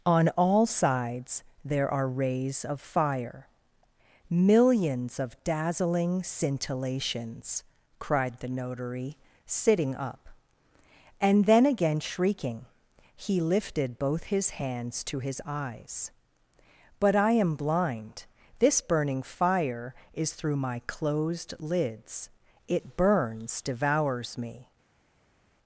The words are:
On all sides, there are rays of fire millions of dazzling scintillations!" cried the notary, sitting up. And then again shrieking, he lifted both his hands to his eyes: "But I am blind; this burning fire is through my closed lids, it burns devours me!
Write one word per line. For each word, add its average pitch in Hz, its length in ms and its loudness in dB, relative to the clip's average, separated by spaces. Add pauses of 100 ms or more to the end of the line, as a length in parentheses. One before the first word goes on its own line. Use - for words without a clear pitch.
On 165 240 6
all 196 360 4
sides, 127 760 -2 (200)
there 139 240 0
are 135 200 0
rays 131 580 -2
of 143 160 -6
fire 135 680 -2 (840)
millions 185 880 4
of 131 240 -4
dazzling 175 800 0
scintillations!" 131 1400 -4 (360)
cried 131 400 -2
the 127 80 -8
notary, 127 680 -8 (280)
sitting - 480 2
up. - 360 -8 (920)
And 202 240 4
then 220 220 8
again 170 340 2
shrieking, 151 680 -2 (480)
he 190 280 -2
lifted 160 580 -2
both 147 260 0
his 196 260 -2
hands 120 520 -6
to - 160 -6
his 131 260 -6
eyes: 143 680 -8 (840)
"But 202 160 2
I 208 200 4
am 190 220 4
blind; 143 680 -2 (340)
this 254 200 4
burning 143 420 0
fire 131 720 -2 (200)
is 156 180 -4
through 151 240 -4
my 127 320 -4
closed 156 720 -4
lids, 156 680 -4 (400)
it 170 260 -4
burns 131 680 0
devours 139 760 -2
me! 120 340 -10 (960)